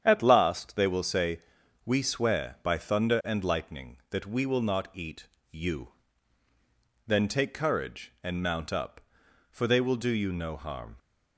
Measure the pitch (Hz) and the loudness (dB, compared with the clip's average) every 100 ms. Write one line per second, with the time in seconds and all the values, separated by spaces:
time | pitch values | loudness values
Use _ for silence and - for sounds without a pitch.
0 | 110 107 117 117 85 87 - - 98 90 | 4 4 8 8 6 0 -8 0 2 2
1 | 87 98 85 82 _ _ _ _ - 131 | 0 0 0 -4 _ _ _ _ -2 -2
2 | 131 - 117 90 62 - 87 85 - 104 | -2 -2 0 0 -4 -6 -2 -2 0 0
3 | 113 117 - 107 92 82 - 73 64 62 | 2 0 0 -2 0 -2 -2 -14 -14 -18
4 | _ 98 95 120 135 131 110 95 92 95 | _ -8 -4 -4 -2 0 0 -2 -4 -10
5 | 82 - - _ _ 80 87 76 58 _ | -10 -12 -20 _ _ -6 -4 -4 -8 _
6 | _ _ _ _ _ _ _ _ _ _ | _ _ _ _ _ _ _ _ _ _
7 | - 104 104 135 139 - 156 101 65 57 | 0 2 2 0 -2 -2 -2 -2 -4 -12
8 | - _ 92 87 90 82 80 92 - - | -20 _ -6 -4 -2 -4 -4 -6 -6 -12
9 | _ _ _ _ _ - 117 123 127 127 | _ _ _ _ _ -4 2 2 2 -2
10 | 120 113 98 90 82 76 78 67 57 55 | 0 -2 -2 -4 -6 -8 -10 -10 -12 -18
11 | _ _ _ | _ _ _